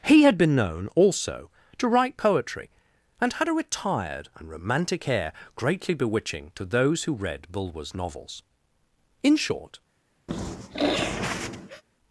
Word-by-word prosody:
He 300 Hz, +2 st, +10 dB
had 280 Hz, -1 st, +8 dB
been 160 Hz, -5 st, +5 dB
known, 100 Hz, -5 st, -1 dB
also, 180 Hz, +2 st, +3 dB, 0.3 s
to 250 Hz, -, +1 dB
write 255 Hz, +3 st, +3 dB
poetry, -, -, 0 dB, 0.5 s
and 245 Hz, 0 st, +1 dB
had 320 Hz, -, 0 dB
a 330 Hz, -, +1 dB
retired 320 Hz, 0 st, -3 dB
and 80 Hz, -, -17 dB
romantic 135 Hz, -, -2 dB
air 105 Hz, -, 0 dB, 0.2 s
greatly 180 Hz, -, -1 dB
bewitching 110 Hz, -, -3 dB
to 100 Hz, -, -9 dB
those 130 Hz, -, +2 dB
who 160 Hz, -, -2 dB
read 100 Hz, -, -7 dB
Bulwer's 85 Hz, -6 st, -8 dB
novels. 90 Hz, -3 st, -9 dB, 0.8 s
In 295 Hz, +3 st, +6 dB
short 305 Hz, -, -4 dB
135 Hz, 125 wpm, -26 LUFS, -, 0.8 s, He